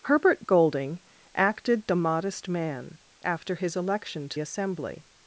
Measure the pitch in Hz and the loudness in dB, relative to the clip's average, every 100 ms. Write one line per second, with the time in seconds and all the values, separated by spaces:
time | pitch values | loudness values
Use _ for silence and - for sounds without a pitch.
0 | - 294 370 - - 180 165 139 135 170 | 4 4 4 2 4 6 6 2 -4 -8
1 | _ _ _ - 196 220 - 233 - 180 | _ _ _ 0 0 2 0 0 2 0
2 | 165 160 190 - - 175 160 131 135 - | 2 0 -2 -8 -6 -4 -4 -6 -10 -18
3 | _ _ 175 165 - 175 180 180 180 208 | _ _ -4 -4 -4 -4 -2 -2 -2 -4
4 | - 160 143 147 151 - 196 175 113 151 | -4 -10 -8 -8 -6 -4 -4 -4 -8 -10
5 | - _ | -18 _